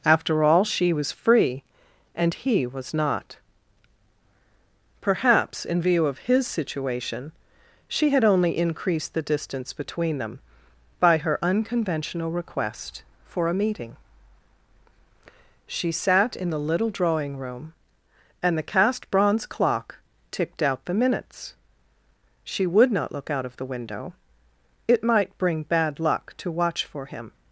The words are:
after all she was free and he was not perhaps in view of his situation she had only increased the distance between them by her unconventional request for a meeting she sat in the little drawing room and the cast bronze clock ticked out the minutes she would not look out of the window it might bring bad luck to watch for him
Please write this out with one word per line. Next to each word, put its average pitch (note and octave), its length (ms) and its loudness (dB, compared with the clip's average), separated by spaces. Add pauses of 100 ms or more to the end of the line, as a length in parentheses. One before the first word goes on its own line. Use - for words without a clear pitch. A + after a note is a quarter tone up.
after D#3 380 2
all D#3+ 200 6
she F3+ 300 0
was D3 180 -2
free D#3+ 520 2 (520)
and E3+ 180 0
he F#3 340 0
was C3 260 -8
not D3 440 -4 (1600)
perhaps G3 680 2
in F3 160 0
view E3+ 240 2
of C#3 140 -2
his B3+ 260 2
situation C3 840 -6 (560)
she - 220 0
had C4 140 4
only F#3 340 4
increased E3+ 560 -2
the E3 80 -2
distance C#3 520 -4
between D#3+ 440 -4
them A#2 220 -6 (600)
by E3+ 180 6
her D#3 240 -2
unconventional F3+ 920 -2
request - 720 -6 (200)
for E3+ 240 -2
a E3+ 60 0
meeting G3 420 -4 (1700)
she - 260 -4
sat G3 440 2
in F3+ 160 -4
the D#3 100 -2
little E3+ 300 0
drawing D#3 460 -2
room C3 380 -10 (680)
and F3 160 2
the D#3 40 -2
cast - 480 0
bronze G3+ 360 2
clock B2+ 540 -2 (320)
ticked - 300 -4
out C3+ 240 0
the F3 80 -2
minutes A#3 600 -2 (880)
she - 240 -2
would G#3 240 6
not E3+ 220 -2
look - 180 -8
out C3+ 160 -2
of B2 120 -12
the C3+ 80 -6
window B2 480 -8 (720)
it A#3 180 4
might A3+ 340 2
bring E3 260 0
bad D#3+ 360 0
luck D3+ 380 0
to E3+ 140 -6
watch E3+ 340 -2
for C#3 200 -10
him A#2 260 -12 (200)